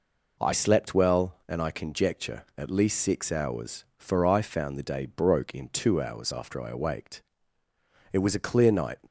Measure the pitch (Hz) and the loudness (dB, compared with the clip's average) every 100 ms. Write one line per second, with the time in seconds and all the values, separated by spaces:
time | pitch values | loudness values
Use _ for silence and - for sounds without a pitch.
0 | _ _ _ _ - - - 107 - 95 | _ _ _ _ -2 0 4 4 4 4
1 | 90 90 90 - - 82 80 - 78 76 | 4 4 0 -6 -8 -4 -4 -6 -8 0
2 | 95 - - 57 - - 71 92 104 - | -2 -2 -10 -10 -14 -12 -4 2 2 2
3 | - 92 - 80 71 58 58 - _ _ | -2 -2 -2 -2 -2 -6 -10 -14 _ _
4 | - 92 87 101 107 - 71 69 69 69 | -2 2 4 2 0 -4 -4 -6 -6 -6
5 | 65 - 87 78 62 67 65 - 120 85 | -8 0 4 4 0 -10 -8 -2 0 0
6 | 64 55 58 60 - 67 57 62 78 71 | -2 -8 -8 -8 -10 -10 -10 -4 -4 -4
7 | _ - _ _ _ _ _ _ _ _ | _ -20 _ _ _ _ _ _ _ _
8 | _ 95 98 98 - 120 117 98 64 64 | _ 0 0 0 0 4 6 4 -2 -8
9 | _ | _